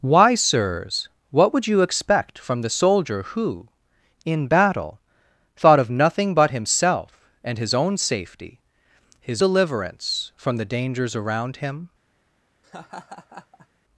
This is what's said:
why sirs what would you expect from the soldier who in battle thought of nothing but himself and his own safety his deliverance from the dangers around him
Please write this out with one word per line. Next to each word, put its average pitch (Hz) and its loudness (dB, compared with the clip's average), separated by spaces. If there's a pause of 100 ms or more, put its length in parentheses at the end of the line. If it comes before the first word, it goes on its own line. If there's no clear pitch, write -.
why 175 6
sirs 98 -4 (220)
what 175 4
would 269 -2
you 208 2
expect - -2
from 123 -4
the 113 -4
soldier 175 0
who 127 -8 (560)
in 156 -2
battle 160 0 (560)
thought 156 8
of 117 -2
nothing 165 0
but 151 4
himself 123 -4 (140)
and 117 -6
his 110 -2
own 170 0
safety - -8 (640)
his 120 -4
deliverance 170 -2
from 127 -4
the 110 -4
dangers 123 -4
around 113 -6
him 151 -10 (2000)